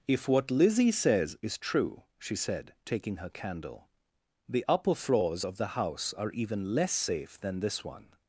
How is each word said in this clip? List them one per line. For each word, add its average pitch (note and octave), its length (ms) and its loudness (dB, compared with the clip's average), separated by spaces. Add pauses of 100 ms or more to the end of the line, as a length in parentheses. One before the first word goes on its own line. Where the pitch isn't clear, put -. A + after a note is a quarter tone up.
"If C3 200 0
what C3 240 4
Lizzie G#3+ 400 6
says F#2 500 2
is A2 160 -6
true," - 460 -2 (140)
she - 180 -6
said, - 380 -6 (120)
taking G#2 320 -4
her F2 120 -10
candle, D2+ 600 -10 (580)
"the A#2+ 200 -2
upper F3 280 4
floors F#2 500 2
of F#2+ 140 -6
the G#2+ 100 -2
house F2+ 460 -4
are G#2 180 -4
even G#2 440 -2
less F3+ 160 2
safe - 480 -4
than F#2+ 200 -4
this G2+ 240 -4
one." - 260 -14 (180)